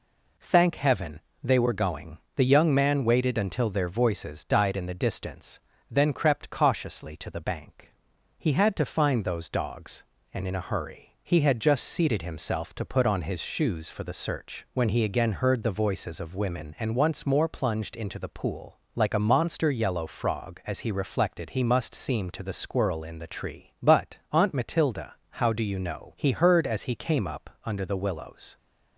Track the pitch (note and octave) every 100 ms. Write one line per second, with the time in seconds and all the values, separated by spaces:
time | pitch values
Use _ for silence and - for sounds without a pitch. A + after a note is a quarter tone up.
0 | _ _ _ _ - F3 F3 - C#3+ A#2
1 | - - _ _ A#2+ B2+ A#2 G#2 G2 D2+
2 | D#2+ - _ - B2+ C#3 E3 C#3 C#3 C#3+
3 | A#2 B2 B2 A#2 G2 - A#2 G2 F2+ G2
4 | A#2+ G2+ E2 D2+ - A#2 G2+ F#2+ F2+ F2+
5 | A#2+ - - - - - _ _ _ A#2+
6 | D3+ C#3 D#3 C#3+ - - D3 A#2+ - -
7 | D2 D#2 - - D#2 D#2+ D2+ - - _
8 | _ _ _ _ E3 C#3 G#3+ G3 C#3 -
9 | D3 B2 F#2 E2+ D#2+ - D2+ B1+ E2 -
10 | _ _ _ F#2+ F#2 F#2 - G2+ D2 -
11 | - _ - E3+ C#3+ A#2+ D3+ C#3+ - -
12 | E3 G#2 F2 D#2+ - E2 E2 - G#2+ C3
13 | A2+ F#2+ D#2+ F2+ - - D3 E2 D#2+ -
14 | F2+ - - D#2+ - - - - A#2 A2+
15 | G#2+ A2 A2+ F#2 B2+ B2+ A2 F#2 G#2+ F#2+
16 | - D#2+ E2 F#2 G2+ E2+ D2+ - A2 A#2
17 | D#3 - - C#3+ D#3+ - B2+ G#2+ G#2 G#2+
18 | G#2 F#2 F#2 - B2 E2 - - _ -
19 | G#2+ G#2+ G#2+ C3+ E3+ - D#3 B2 G#2 F2+
20 | D#2+ - G2+ D2+ - F2 - G2+ A#2 G2
21 | F#2+ - G#2 - E2 C3 A#2+ B2 - -
22 | - A#2+ F#2 - F#2 - - C3 G#2 E2
23 | D#2+ E2 E2 - E2+ D#2 - _ B2 C#3+
24 | - - _ D#3 F#3+ C3+ - E3 C#3+ G#2
25 | - - _ - A#2 A2 G#2+ F#2+ F2+ D#2
26 | - - C#3+ A2+ F3 F3 C#3 A2 - A#2+
27 | - D3+ F2 D#2 - _ - G2+ F#2 G2
28 | G2 D#2 G1+ - - - _ _ _